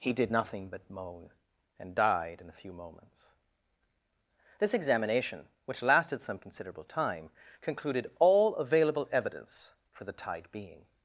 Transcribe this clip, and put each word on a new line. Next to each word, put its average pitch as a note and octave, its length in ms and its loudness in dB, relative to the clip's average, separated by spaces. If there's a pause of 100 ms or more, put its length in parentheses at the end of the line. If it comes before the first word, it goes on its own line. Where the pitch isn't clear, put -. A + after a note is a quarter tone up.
"He B2 120 0
did A2+ 200 2
nothing A2 380 0
but F#2+ 200 -14
moan, F2 420 -12 (460)
and F#2 160 -12
died F2+ 480 2
in F2 80 -18
a - 40 -18
few - 180 -16
moments." F2 640 -18 (1200)
This G#3 160 2
examination, A2+ 720 0 (180)
which - 160 -8
lasted C#3+ 400 2
some G2 160 -8
considerable F#2 460 -14
time, F2+ 480 -4 (300)
concluded C3+ 580 -4
all G3 380 6
available D3+ 540 2
evidence - 600 -4 (180)
for - 120 -16
the G2 80 -8
tide E2+ 400 -10
being. F#2 340 -12 (200)